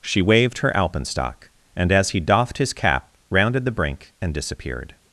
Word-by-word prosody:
She 100 - 0
waved 115 +5 +4
her - - +2
alpenstock, 60 0 -3 0.3
and 90 +2 +1
as 95 0 +4
he 100 - -1
doffed 120 - +2
his 135 -2 0
cap, - - 0 0.2
rounded 115 +8 +3
the 130 - 0
brink 75 - -5
and 85 -4 -4
disappeared. 75 - -8
95 Hz, 175 wpm, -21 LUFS, 90-120 Hz, 0.3 s, waved